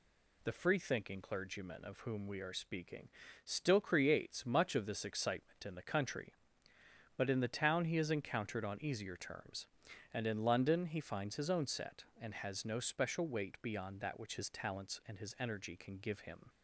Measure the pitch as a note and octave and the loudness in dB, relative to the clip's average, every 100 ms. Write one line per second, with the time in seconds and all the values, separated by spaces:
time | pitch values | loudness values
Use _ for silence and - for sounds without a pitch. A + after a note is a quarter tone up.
0 | _ _ _ _ - - - G3+ - A#2+ | _ _ _ _ -6 0 4 4 2 0
1 | - G2 - G2 F#2+ - F#2+ D#2+ G2+ F#2+ | 0 -10 -4 -6 -4 -8 -8 -8 -10 -8
2 | - G#2+ G2+ G2 F#2 F#2 - F#2+ F2 A2 | -6 -4 -4 -6 -6 -8 -6 -8 -6 -12
3 | - - - - - - - G3 - D#3+ | -12 -18 -20 -18 -8 0 6 6 8 6
4 | C3+ C3 - - B2 C3 F3+ B2+ G#2 G2 | 8 6 2 -6 2 4 4 2 0 -4
5 | G#2 - - F#2 _ _ G#2 F2+ - D#3 | -4 -2 -2 -2 _ _ -10 -10 0 0
6 | C3+ - - _ _ _ - - - - | 0 -4 -10 _ _ _ -20 -20 -20 -20
7 | - - C3 C3 B2 - D3+ E3+ E3 E3 | -14 2 4 6 4 4 4 4 4 2
8 | D3+ D3+ - A#2 G#2 A#2+ G#2 G2+ D3+ A#2+ | 4 0 0 -2 0 -2 -2 -2 -2 -2
9 | F#2+ F2+ - - - - - _ - - | -4 -8 -10 -10 -10 -12 -12 _ -20 -20
10 | - A#2 A2 G#2+ A2+ A#2+ C3 E3+ F3 D#3+ | -6 -2 0 2 4 6 6 4 2 -4
11 | - G2+ G2+ - D3 F3+ C#3 - - - | -4 -4 -2 -4 0 0 0 -4 -6 -10
12 | - - A2+ G#2 G2+ G2 A2 A2+ - - | -20 -10 -10 -6 -6 -4 -4 -2 -2 0
13 | C3 - E3 A#2 G2 - A#2 G#2 F#2+ G2 | 0 0 -2 -2 -4 -6 -4 -4 -4 -4
14 | G2 A2 A2+ - G#2+ - A2 G2 G2 - | -4 -4 -8 -6 -6 -4 -4 -4 -6 -10
15 | - G2+ G#2 - B2 G#2 F#2+ F2 - F#2+ | -10 -10 -10 -4 -4 -4 -6 -10 -10 -6
16 | G#2+ G2+ - E2 - _ | -4 -4 -6 -12 -16 _